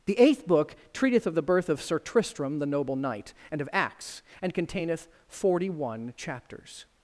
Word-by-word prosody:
The 200 +1 0
eighth 265 +2 +7
book 155 -4 +4 0.2
treateth 250 -5 +3
of 185 -4 -1
the 165 - +3
birth 180 +3 +2
of 155 -3 +1
Sir 165 -2 -1
Tristram 150 - 0
the 145 - -1
noble 145 -1 -1
knight, 130 -6 -5 0.2
and - - -3
of - - -6
acts, - - -1 0.2
and 180 -2 -3
containeth 165 -2 -3 0.2
forty 180 -4 0
one 115 -1 -6
chapters. - - -11
165 Hz, 180 wpm, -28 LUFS, 145-190 Hz, 0.2 s, eighth